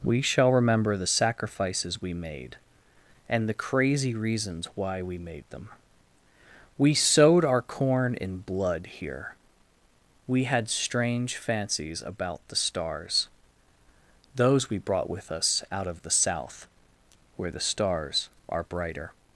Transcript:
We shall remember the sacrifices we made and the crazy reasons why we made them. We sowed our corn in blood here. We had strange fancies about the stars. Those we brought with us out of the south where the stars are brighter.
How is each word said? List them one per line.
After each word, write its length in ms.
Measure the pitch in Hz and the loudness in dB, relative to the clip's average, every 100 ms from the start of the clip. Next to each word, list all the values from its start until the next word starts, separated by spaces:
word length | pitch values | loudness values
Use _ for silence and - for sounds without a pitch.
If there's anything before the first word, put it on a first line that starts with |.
We 180 | - 120 | 2 2
shall 300 | 135 - 127 | 2 4 6
remember 460 | 127 120 113 107 101 | 6 6 4 4 0
the 100 | 92 | 0
sacrifices 920 | - 113 - 107 - 98 95 90 - | 2 2 0 -6 -2 -2 -2 -6 -6
we 120 | 92 | -6
made 420 | 87 82 71 64 - _ _ _ _ _ - - | -6 -6 -10 -12 -16 _ _ _ _ _ -20 -2
and 180 | 117 110 | 0 0
the 60 | |
crazy 640 | 110 - 135 135 143 131 | -2 0 2 4 2 0
reasons 520 | 113 110 110 98 85 87 | -2 -2 -2 -4 -6 -8
why 260 | - 95 95 | -6 -4 -4
we 160 | 92 87 | -6 -8
made 280 | 85 80 - | -10 -12 -14
them. 180 | 64 104 - _ _ _ _ _ _ - - - - | -14 -14 -20 _ _ _ _ _ _ -20 -20 -20 2
We 160 | 143 | 2
sowed 520 | 143 - - 151 175 | 4 4 8 8 8
our 160 | 156 127 | 4 2
corn 540 | - - 135 131 123 123 | 0 -2 2 2 2 -2
in 200 | 95 92 | -6 -8
blood 420 | 98 95 92 82 90 - | -4 -2 0 -2 -6 -10
here. 280 | 78 65 - - _ _ _ _ _ _ _ _ - | -10 -8 -12 -16 _ _ _ _ _ _ _ _ -2
We 180 | 127 | 0
had 240 | 127 127 110 | 2 0 0
strange 680 | - - 123 120 120 123 - | -4 -2 0 0 0 -4 -4
fancies 640 | - 110 101 - 76 82 | -2 -2 -2 -4 -4 -8
about 340 | - 98 90 82 - | -10 -6 -6 -6 -6
the 60 | |
stars. 720 | - - 92 82 76 85 - - - _ _ _ _ _ _ _ _ _ | -2 -2 -2 -4 -6 -2 -2 -2 -10 _ _ _ _ _ _ _ _ _
Those 340 | - 123 135 - | 2 4 4 2
we 100 | 101 | -4
brought 300 | - 92 - | -2 -2 -2
with 220 | 87 - | -8 -8
us 300 | 80 - - - | -2 0 -2 -4
out 160 | 98 92 | -6 -4
of 140 | 85 | -8
the 60 | 82 | -2
south 560 | - - 85 64 - - _ _ _ _ - _ - | 2 2 -2 -6 -14 -20 _ _ _ _ -20 _ -6
where 140 | 87 | -6
the 80 | 76 | -4
stars 680 | - - 101 85 73 - - _ - | -4 0 0 0 -2 -4 -4 _ -6
are 140 | 85 | -6
brighter. 480 | 85 87 85 82 73 _ _ | -4 -4 -4 -6 -12 _ _